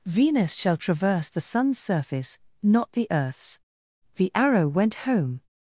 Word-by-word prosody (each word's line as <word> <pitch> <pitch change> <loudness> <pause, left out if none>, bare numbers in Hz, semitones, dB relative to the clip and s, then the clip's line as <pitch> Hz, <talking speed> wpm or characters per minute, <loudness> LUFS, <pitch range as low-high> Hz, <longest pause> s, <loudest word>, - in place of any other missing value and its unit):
Venus 220 - +2
shall 175 -3 +1
traverse 180 0 0
the 170 - -4
sun's 250 - +1
surface, 140 - -2 0.2
not 225 +3 +3
the 235 -2 -1
earth's." 135 -4 -3 0.6
The 185 0 0
arrow 230 - +4
went 200 - 0
home. 150 - -1
190 Hz, 140 wpm, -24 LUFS, 155-235 Hz, 0.6 s, arrow